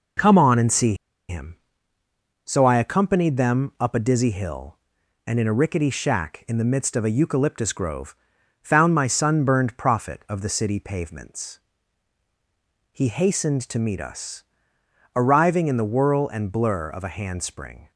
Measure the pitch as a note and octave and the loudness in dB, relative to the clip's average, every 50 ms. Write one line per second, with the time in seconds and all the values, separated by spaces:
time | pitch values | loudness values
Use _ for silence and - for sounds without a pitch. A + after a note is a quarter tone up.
0 | _ _ _ - - G#3 G3+ F#3 D3+ B2+ A#2+ A#2 A#2 A#2 - - B2 A2+ G2+ - | _ _ _ 2 6 6 8 8 8 6 6 4 2 2 2 2 0 0 0 -2
1 | _ _ _ _ _ - F2 D#2+ C#2 D#2+ E2 _ _ _ _ _ _ _ _ _ | _ _ _ _ _ -10 -10 -10 -10 -14 -18 _ _ _ _ _ _ _ _ _
2 | _ _ _ _ _ _ _ _ _ - - C#3+ C3 B2+ B2 A#2 A#2 - - F#3+ | _ _ _ _ _ _ _ _ _ -4 2 4 4 6 4 4 0 0 0 0
3 | G3+ - G3+ F3+ F3 D#3+ C3+ B2 B2+ A#2+ B2 B2+ C3+ C3+ _ _ A#2+ A#2 - A#2+ | 2 2 2 2 2 2 2 2 0 2 2 0 -2 -4 _ _ -4 -2 -2 -2
4 | G#2+ B2 B2+ A#2 B2 B2 G2 F#2 G2+ E2 C#2+ C2 C2 D2+ - _ _ _ _ _ | 0 2 2 2 2 0 -2 -4 -6 -8 -8 -10 -12 -16 -20 _ _ _ _ _
5 | _ _ _ _ _ - A#2 A#2 A2+ A2 G#2+ A#2 D#3 D#3 - E3+ D3+ C#3 A#2 - | _ _ _ _ _ -4 -2 0 0 0 2 0 0 0 0 -2 -2 -2 -2 -2
6 | - D3 B2 F#2 D#2+ D2 - - _ - A#2 A2+ A2 A#2+ C3 C#3 - - - B2 | -2 -2 0 -2 -2 -6 -10 -18 _ -6 -4 -2 0 0 0 -2 -2 -2 -4 -2
7 | G#2+ A2 A2 B2+ E3 - - C3 C3+ D3+ - - A#2 G2+ - - F#2+ E2 D2 C2 | -2 0 0 0 0 0 0 0 0 -2 -2 -4 -6 -6 -4 -6 -6 -6 -6 -8
8 | C#2 - - _ _ _ _ _ _ _ _ _ _ - D3+ D3+ D#3+ E3+ E3 D3+ | -10 -12 -16 _ _ _ _ _ _ _ _ _ _ 2 4 4 6 4 4 2
9 | C3+ A#2+ - - D3+ D3+ D#3 D#3 C#3 B2+ C3 C3 B2+ A#2 - - - C#3 A#2 G#2 | 0 0 0 0 0 0 2 2 2 2 2 2 0 -2 -4 -2 0 0 0 0
10 | - - C2+ - _ - G#2 G2 G2 G2+ - - A2+ G#2 G2+ G2 _ - G#2 F#2 | -2 -10 -14 -14 _ -8 -8 -6 -4 -6 -4 -4 -2 -2 -4 -6 _ -8 -8 -8
11 | E2+ - E2+ C#2 A1+ - _ - - - - _ _ _ _ _ _ _ _ _ | -8 -8 -10 -16 -16 -16 _ -14 -14 -14 -16 _ _ _ _ _ _ _ _ _
12 | _ _ _ _ _ _ _ _ _ _ _ _ _ _ _ _ _ _ _ - | _ _ _ _ _ _ _ _ _ _ _ _ _ _ _ _ _ _ _ -2
13 | C3+ A#2+ - - F3+ G3+ F3+ - - D#3 C#3+ C3+ A#2+ _ - A#2 A2+ A2 G2 D#2 | -2 -2 0 0 0 0 0 0 -2 -2 -2 -2 -4 _ -4 -2 -2 -2 -4 -4
14 | C#2+ B1 - - - - - - _ _ _ _ _ _ _ _ _ _ _ _ | -8 -10 -10 -12 -14 -14 -14 -16 _ _ _ _ _ _ _ _ _ _ _ _
15 | _ _ _ B2 B2 B2+ C#3+ D3 E3 F3+ E3 F3+ E3 D3+ C3 A#2+ A2 G#2 A2+ C3 | _ _ _ 0 4 4 6 6 4 4 2 2 0 2 0 0 0 0 0 0
16 | C#3 C#3+ C#3+ C#3+ C#3+ - - A2 G#2+ F#2+ F#2+ A2+ A#2 A2+ G2+ E2+ D#2 D#2 C#2 F#2 | 2 2 2 0 -2 -2 -4 -4 -6 -4 -2 0 0 0 0 -2 -4 -6 -8 -8
17 | F#2 F#2 - G2+ G#2 F#2+ F2+ F2+ - - _ - C#2+ A#1+ A#1+ A#1 E2 _ _ | -10 -8 -8 -8 -8 -6 -6 -6 -8 -10 _ -12 -16 -16 -16 -20 -20 _ _